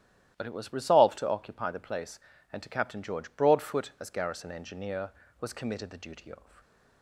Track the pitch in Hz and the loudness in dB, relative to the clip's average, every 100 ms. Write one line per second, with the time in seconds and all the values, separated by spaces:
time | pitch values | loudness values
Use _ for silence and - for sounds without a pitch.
0 | _ _ _ _ 98 92 - 131 127 165 | _ _ _ _ -10 -8 -8 -8 6 10
1 | 113 - 135 104 - - 104 87 - 92 | 10 6 -2 -2 -4 -6 -6 -6 -8 -8
2 | 85 - - - _ 104 - 127 120 104 | -8 -16 -20 -20 _ -12 -8 -4 -4 -6
3 | 98 87 - - 143 156 - 143 - - | -6 -8 -8 2 6 6 4 -6 -6 -14
4 | - 98 87 85 87 85 87 92 101 95 | -8 -4 -4 -4 -10 -12 -12 -10 -6 -6
5 | 98 - - _ 120 - 120 101 98 87 | -8 -12 -20 _ -10 -6 -6 -6 -8 -12
6 | 82 80 - - - - _ _ _ _ | -14 -16 -16 -18 -20 -20 _ _ _ _